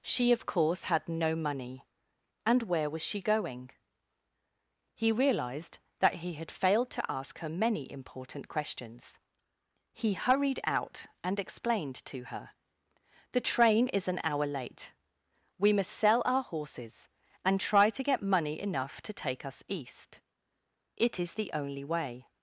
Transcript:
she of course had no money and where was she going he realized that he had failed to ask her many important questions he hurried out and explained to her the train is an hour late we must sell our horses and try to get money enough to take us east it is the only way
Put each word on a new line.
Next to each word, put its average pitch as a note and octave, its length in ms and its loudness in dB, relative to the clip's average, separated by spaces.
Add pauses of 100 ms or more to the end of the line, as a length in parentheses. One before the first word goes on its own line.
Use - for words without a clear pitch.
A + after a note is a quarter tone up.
she A#3+ 300 2
of A#3 140 4
course E3 400 2
had - 220 0
no E3 280 0
money C3+ 500 -4 (600)
and A#3+ 180 4
where E3 260 0
was D#3 140 -2
she - 180 -4
going D3 480 0 (1300)
he A3+ 160 2
realized F3 680 0 (200)
that - 160 2
he E3+ 180 -6
had D#3 180 -8
failed G#3+ 400 2
to - 200 -4
ask C#3 280 -6
her D#3+ 100 -4
many F3+ 420 0
important C3+ 560 -10
questions - 720 -8 (760)
he G#3+ 200 0
hurried C4+ 520 2
out C3+ 400 -2 (180)
and G3 160 -2
explained F#3 680 -4
to B2 200 -8
her A2 260 -10 (840)
the B3 80 2
train A#3 480 4
is - 180 0
an F3+ 160 -2
hour D3 240 0
late - 460 -6 (680)
we G#3 120 6
must G3+ 200 2
sell A3 340 4
our B3+ 180 2
horses C#3+ 640 -8 (380)
and F#3+ 160 6
try G#3 300 6
to C4 120 -6
get C4+ 200 0
money E3 360 0
enough C#3+ 440 -4
to G#3 100 -8
take C3 320 -4
us - 220 -8
east - 540 -10 (760)
it A3+ 240 0
is F3 140 -2
the - 200 -4
only C#3 300 -4
way C#3 460 -4 (140)